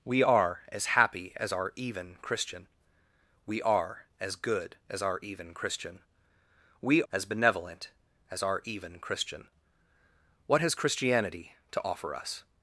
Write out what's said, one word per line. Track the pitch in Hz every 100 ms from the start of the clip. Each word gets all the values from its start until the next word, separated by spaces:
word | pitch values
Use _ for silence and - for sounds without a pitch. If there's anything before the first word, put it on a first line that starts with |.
We | - 127
are | 139 117 90 90 -
as | 104 -
happy | - 117 92 92 -
as | 107
our | 92 95
even | - 127 95 90 92
Christian; | - 117 - 90 92 _ _ _ _ _ _ _
we | - 107
are | 113 101 87 - - _
as | 98
good | 95 117 104 85 - _
as | 98
our | 98 92
even | 101 92 85
Christian; | 85 101 - - 92 _ _ _ _ _ _ _ _
we | 123 156 -
as | 95
benevolent | 95 107 117 92 87 85 - _ _ _ _
as | 92
our | 98 95
even | - 104 87 85
Christian: | - 101 - - - _ _ _ _ _ _ _ _ _ -
what | 147
has | 165
Christianity | - 147 - 127 120 101 85 85 - _
to | -
offer | 98 87 78 69
us? | - - _ _